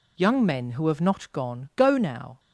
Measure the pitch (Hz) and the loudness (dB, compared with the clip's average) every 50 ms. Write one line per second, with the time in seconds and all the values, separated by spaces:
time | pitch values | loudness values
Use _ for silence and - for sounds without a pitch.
0 | _ _ _ - 180 202 254 269 233 180 139 127 120 123 117 135 160 160 156 139 | _ _ _ 0 2 2 4 4 2 2 0 -2 -4 -6 -6 -2 0 -2 0 2
1 | 170 190 190 - - _ - 151 131 123 120 120 135 143 _ - 262 269 285 262 | 0 0 0 -2 -8 _ -8 -8 -8 -8 -8 -12 -14 -12 _ 2 4 4 4 2
2 | 220 151 120 - - 120 120 _ _ _ | 0 -2 -4 -8 -14 -16 -18 _ _ _